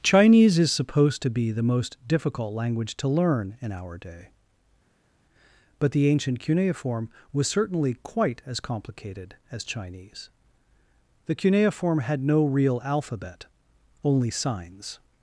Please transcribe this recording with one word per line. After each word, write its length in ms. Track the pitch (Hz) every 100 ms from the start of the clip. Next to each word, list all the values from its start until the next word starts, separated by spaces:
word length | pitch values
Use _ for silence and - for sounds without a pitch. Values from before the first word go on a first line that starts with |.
Chinese 540 | - 196 214 226 226 165
is 140 | 165
supposed 500 | - 131 147 147 -
to 100 | 131
be 220 | 117 113
the 120 | 110
most 340 | 117 123 113 - 117
difficult 460 | 160 139 120 110
language 420 | 107 117 113 110
to 140 | - 139
learn 480 | 151 175 131 98 113
in 120 | 117
our 240 | 92 90 87
day; 320 | 87 85 98 _ _ _ _ _ _ _ _ _ _ _ _ _ _ _
but 120 | 143
the 140 | 147 143
ancient 280 | 147 - 123
cuneiform 680 | - 165 190 - 131 113 113 - _
was 160 | 143 139
certainly 480 | - - 175 139 120
quite 400 | - 226 190 117 -
as 140 | 120
complicated 760 | - 113 - - 104 95 92 - _
as 140 | 113
Chinese. 640 | - 117 92 90 95 - - _ _ _ _ _ _ _ _ _ -
The 60 |
cuneiform 680 | 160 190 196 214 - 175 160
had 220 | 113 147
no 220 | 135 151
real 380 | 151 135 139 123
alphabet, 600 | 135 147 - 104 90 90 - _ _ _ _ _
only 260 | 147 139 117
'signs.' 720 | - 143 104 85 95 - - _ _